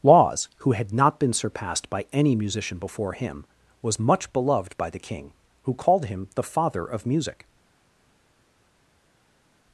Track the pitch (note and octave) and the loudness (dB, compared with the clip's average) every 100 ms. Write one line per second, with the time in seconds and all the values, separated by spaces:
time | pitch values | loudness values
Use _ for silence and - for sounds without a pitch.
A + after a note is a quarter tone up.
0 | C#3 E3+ F#2 A#1+ - _ C#3 A2 G#2 A2 | 10 8 8 0 -10 _ 0 0 -2 2
1 | C#3+ - C3+ A2 G#2+ - F#2 E2 - G2 | 2 2 -2 0 -4 -6 -6 -6 -6 -8
2 | - C#3 D3 A2+ G#2 G#2+ - F2+ F#2+ - | -4 0 2 2 -2 -4 -6 -8 -10 -6
3 | G2 - A#2 C#2+ - _ _ _ A#2 G#2+ | -6 -6 -8 -10 -16 _ _ _ -4 0
4 | A2+ F#3 - C3+ B2+ B2+ F#2+ - E2+ - | 2 2 0 -2 0 0 -2 -6 -6 -6
5 | - E2 C#2+ _ _ _ - B2+ - F#3+ | -12 -12 -14 _ _ _ -6 0 2 2
6 | A#2+ F#2+ F#2+ - - - E3 F#2+ - A2 | 0 -8 -8 -8 -4 -2 -2 -2 -6 -6
7 | A#2+ D#3 - - - _ _ _ _ _ | -4 -4 -4 -10 -20 _ _ _ _ _
8 | _ _ _ _ _ _ _ _ _ _ | _ _ _ _ _ _ _ _ _ _
9 | _ _ _ _ _ _ _ | _ _ _ _ _ _ _